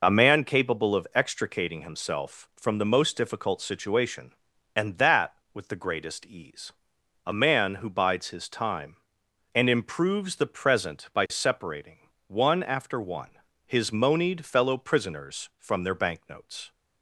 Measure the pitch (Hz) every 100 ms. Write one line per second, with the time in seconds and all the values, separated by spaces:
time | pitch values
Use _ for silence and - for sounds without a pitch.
0 | 92 104 127 151 139 135 127 113 107 101
1 | 85 127 131 - 101 - 87 80 80 78
2 | - 76 69 - - _ 120 107 104 123
3 | 156 - 117 110 104 92 - 95 104 113
4 | 120 - 64 _ _ _ _ - 107 87
5 | 143 135 85 _ _ 104 - 92 92 80
6 | 80 - - 85 73 - - _ _ _
7 | _ _ - 104 143 139 98 98 110 95
8 | 92 92 - 87 - - 113 87 73 -
9 | _ _ _ _ _ 120 123 120 - -
10 | 180 202 190 - 143 - 135 120 92 76
11 | - - 98 - 131 - 90 73 78 80
12 | _ _ _ 98 135 175 170 135 - 127
13 | 92 85 - _ _ _ _ 123 110 110
14 | 131 160 175 180 - 131 131 131 - 147
15 | 98 76 69 - - _ - 98 90 92
16 | 92 82 - - _ - - _ _ _